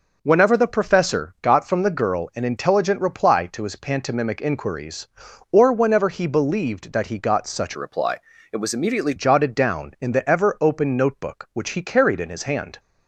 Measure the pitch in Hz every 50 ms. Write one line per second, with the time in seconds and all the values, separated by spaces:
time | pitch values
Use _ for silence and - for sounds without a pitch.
0 | _ _ _ _ _ 139 160 165 190 202 233 214 240 233 - 220 196 - 202 185
1 | 180 - - 92 73 87 _ _ - 120 123 147 - - 185 180 190 208 170 131
2 | 117 98 90 87 85 - _ 120 123 123 120 - - 170 190 208 185 185 202 -
3 | 185 180 180 - - 185 127 87 87 90 - - 107 101 - _ - - 139 135
4 | 127 - 117 120 117 113 104 - - 151 147 131 - - 82 73 76 78 - -
5 | - _ _ - - - - - _ _ - 202 240 262 247 214 226 220 220 208
6 | 196 185 180 - 180 151 131 156 147 139 170 220 180 120 104 92 - 104 - 113
7 | 104 - 113 98 - 113 107 104 - - - - 98 - - 73 69 - _ 82
8 | 65 60 62 - _ _ _ - - _ - 110 104 110 117 117 156 220 254 233
9 | 143 147 135 - - 135 135 147 147 135 113 - 131 117 87 78 71 73 - _
10 | 131 123 117 131 - 143 160 175 202 208 - - 151 156 151 156 151 139 127 123
11 | 131 139 135 _ - 73 - _ - _ _ 110 107 - - 180 175 - - 247
12 | 269 196 104 85 85 82 85 - - 135 147 117 71 71 - - _ _ _ _
13 | _